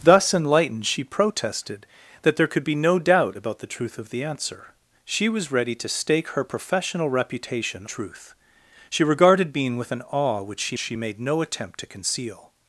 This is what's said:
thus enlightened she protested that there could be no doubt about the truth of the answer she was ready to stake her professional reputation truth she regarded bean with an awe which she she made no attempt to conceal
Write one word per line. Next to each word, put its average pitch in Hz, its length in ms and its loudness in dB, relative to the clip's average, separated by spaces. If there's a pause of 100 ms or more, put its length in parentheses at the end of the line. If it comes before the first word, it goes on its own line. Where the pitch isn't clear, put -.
thus 185 300 8
enlightened 147 520 2
she - 180 -4
protested - 800 -4 (380)
that 151 120 4
there 160 120 4
could 151 160 -2
be 151 120 -2
no 165 220 2
doubt 160 400 2
about 101 220 -6
the - 80 -12
truth - 300 -8
of 110 120 -12
the 123 140 -6
answer - 500 -10 (320)
she - 240 0
was 202 220 -4
ready 120 240 0
to 113 120 -10
stake 160 420 0
her 139 140 -2
professional 180 640 -4
reputation 123 760 -4
truth - 480 -12 (560)
she - 140 0
regarded 175 500 6
bean 131 240 -2
with 120 140 -6
an 120 180 -4
awe 135 320 0
which 98 200 -10
she - 180 -6
she 117 180 -6
made 110 200 -6
no 143 240 -2
attempt - 380 -8
to - 60 -14
conceal 101 680 -8 (160)